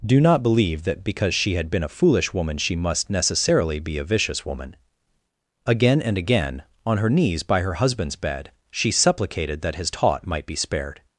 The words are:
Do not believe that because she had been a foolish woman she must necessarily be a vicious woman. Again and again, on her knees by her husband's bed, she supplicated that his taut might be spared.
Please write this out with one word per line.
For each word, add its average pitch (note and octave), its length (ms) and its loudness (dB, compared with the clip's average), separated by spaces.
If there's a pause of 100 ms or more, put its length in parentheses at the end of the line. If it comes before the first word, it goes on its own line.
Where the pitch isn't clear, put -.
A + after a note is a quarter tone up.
Do A#2 160 6
not D#3 220 6
believe A2 420 2
that - 200 -4
because G2 320 -2
she - 180 0
had E2 160 -2
been E2+ 140 0
a - 160 -8
foolish B2 340 4
woman D#2+ 240 -2
she - 180 -4
must E2+ 360 -2
necessarily F#2 680 0
be D2+ 200 -6
a D2 40 -6
vicious F2 420 -2
woman. C2+ 300 -10 (920)
Again B2 340 4
and G#2+ 160 0
again, E2+ 460 -2 (240)
on A2+ 100 2
her A2 120 0
knees A#2+ 340 2
by F#2+ 180 2
her F#2 140 -4
husband's G#2+ 400 -2
bed, C#2+ 360 -8 (200)
she - 180 -2
supplicated F2 720 0
that D#2+ 140 -4
his E2+ 160 -6
taut - 360 0
might D#2 200 -4
be D#2+ 100 -8
spared. C#2+ 460 -6 (160)